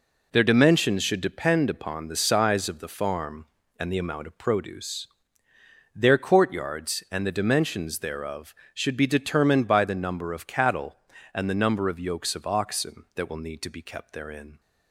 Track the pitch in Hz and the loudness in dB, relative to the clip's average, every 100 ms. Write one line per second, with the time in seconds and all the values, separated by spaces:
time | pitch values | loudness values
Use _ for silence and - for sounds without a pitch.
0 | _ _ _ 117 113 117 147 165 - 98 | _ _ _ 4 6 8 8 6 2 0
1 | - 98 92 - 165 165 131 82 - 78 | -2 -2 -4 -2 0 2 0 -2 -8 -8
2 | 80 80 - 107 110 101 92 78 - - | -8 -4 2 2 4 2 -2 -8 -14 -4
3 | 101 90 76 76 76 _ _ _ 87 92 | -2 -2 -6 -10 -18 _ _ _ -4 -4
4 | 87 76 78 _ - 104 - 92 - - | -4 -8 -12 _ -2 -2 -2 -14 -10 -12
5 | - _ _ _ _ _ _ _ _ - | -12 _ _ _ _ _ _ _ _ 2
6 | 123 135 - 185 185 85 69 78 80 - | 6 6 6 6 6 -2 -6 -8 -6 -8
7 | - 95 98 90 104 143 160 104 80 - | -6 -4 -2 0 2 2 0 -4 -8 -8
8 | 80 71 71 73 78 _ - - 139 131 | -8 -8 -8 -12 -16 _ -20 -6 -4 0
9 | 135 139 - 156 143 139 110 107 101 95 | 0 0 0 2 4 4 4 2 4 -2
10 | 90 90 85 82 - - 127 90 71 _ | -4 -4 -6 -8 -6 0 0 0 -8 _
11 | _ - - - 98 98 110 107 98 85 | _ -20 -12 -6 -4 0 0 0 -2 -4
12 | 90 85 - 85 80 104 101 - - - | -6 -6 -6 -6 -2 -2 -2 -8 -10 -14
13 | - - 85 80 80 80 87 80 - 85 | -14 -8 -8 -8 -10 -10 -12 -12 -14 -16
14 | _ 78 76 76 73 78 _ _ _ | _ -14 -12 -14 -18 -20 _ _ _